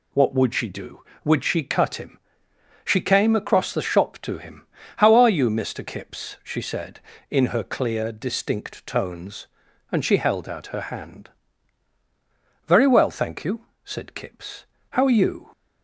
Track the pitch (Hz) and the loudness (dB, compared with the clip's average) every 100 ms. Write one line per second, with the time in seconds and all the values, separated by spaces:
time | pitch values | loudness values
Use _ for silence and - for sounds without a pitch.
0 | _ 143 139 131 127 - 107 95 90 - | _ 2 2 4 2 0 -6 -8 -12 -14
1 | - - 151 151 - 170 - - 143 - | -20 -8 0 2 2 -4 -2 0 0 -2
2 | 120 - _ _ _ _ _ _ - 185 | -12 -18 _ _ _ _ _ _ -4 -4
3 | - 196 220 220 220 190 - 160 - 208 | 2 4 4 0 2 0 0 -6 0 2
4 | - - - 90 82 78 _ _ - - | 0 -4 -8 -8 -10 -18 _ _ -20 2
5 | 220 226 247 175 123 110 - - 110 - | 6 8 6 4 2 0 -4 -8 -10 -10
6 | - - - - - 123 - 107 82 - | -12 -14 -14 -14 -8 -8 -4 -6 -8 -14
7 | - - _ 143 127 120 - - 123 110 | -20 -20 _ 0 2 0 -4 -4 -2 -2
8 | 110 110 127 - - 107 - - - 127 | -4 -4 -6 -4 -2 -4 -4 -16 -4 -2
9 | 95 87 92 - - _ _ _ _ 160 | -2 -6 -10 -12 -18 _ _ _ _ -4
10 | - 196 135 95 85 80 - 107 - 113 | 2 2 2 -2 -6 -10 -8 -8 -6 -10
11 | 80 87 - _ _ _ _ _ _ _ | -10 -16 -20 _ _ _ _ _ _ _
12 | _ _ _ _ _ _ - 180 269 240 | _ _ _ _ _ _ 4 6 6 6
13 | 107 - 95 82 - 233 _ _ - - | 4 0 -4 -2 -6 -6 _ _ -10 -10
14 | - - - _ - - _ _ _ - | -10 -14 -14 _ -16 -16 _ _ _ 0
15 | 269 226 131 - - _ _ _ | 4 4 2 0 -16 _ _ _